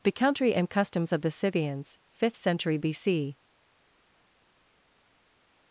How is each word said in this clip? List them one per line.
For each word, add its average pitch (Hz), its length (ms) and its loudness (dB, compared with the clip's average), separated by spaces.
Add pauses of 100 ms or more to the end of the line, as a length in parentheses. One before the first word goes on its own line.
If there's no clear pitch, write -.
THE 202 80 4
COUNTRY 262 440 2
AND 175 120 2
CUSTOMS 190 460 0
OF 156 80 0
THE 165 80 0
SCYTHIANS 151 680 -4 (100)
Fifth - 280 -2
century 170 420 0
B 156 160 -2
C. 151 460 -2 (2250)